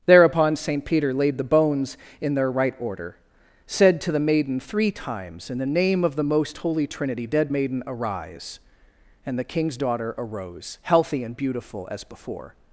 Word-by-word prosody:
Thereupon 165 -3 +8
Saint 145 -1 -3
Peter 150 -5 +1
laid 140 0 +1
the 135 - -2
bones 145 -1 +2 0.2
in 145 -1 -2
their 135 -2 +1
right 130 0 0
order, 95 -7 -8 0.5
said 185 -6 +5
to 175 - -2
the 150 - +1
maiden 150 -3 +1
three 210 +10 0
times, 95 - -9
"In 125 - -5
the 130 - -2
name 180 +5 +2
of 165 -5 +1
the 150 - 0
most 150 0 0
holy 160 -3 -1
Trinity, 125 -5 -5
dead 150 +2 +1
maiden, 135 -2 -2
arise," 110 - -7 0.7
and 130 -2 -4
the 125 - -3
King's 160 -5 -3
daughter 120 -4 -2
arose, 100 -6 -9
healthy 160 -6 +2
and 115 +1 -9
beautiful 120 -8 -6
as - - -8
before. - - -13
140 Hz, 175 wpm, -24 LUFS, 125-155 Hz, 0.7 s, Thereupon